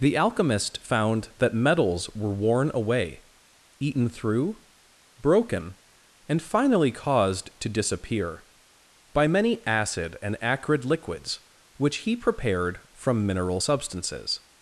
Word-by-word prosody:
The 140 +2 +4
alchemist 105 - +2
found 110 0 0
that 125 -1 +3
metals 115 - +3
were 105 -1 -3
worn 115 +9 +2
away, 120 +1 -1 0.6
eaten 135 -4 0
through, 125 - -1 0.6
broken, 145 - +2 0.5
and 155 +3 +1
finally 210 - +4
caused 95 -8 +1
to 115 - -4
disappear, 110 -1 -2 0.7
by 150 +1 +5
many 205 +7 +3
acid 105 -7 0
and 105 +1 -4
acrid 135 +3 +1
liquids 160 +3 -3 0.4
which 145 +1 +1
he 220 +11 -1
prepared 100 - -1
from 115 -6 0
mineral 90 -1 -1
substances. 140 -5 -1
125 Hz, 115 wpm, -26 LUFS, 105-150 Hz, 0.7 s, by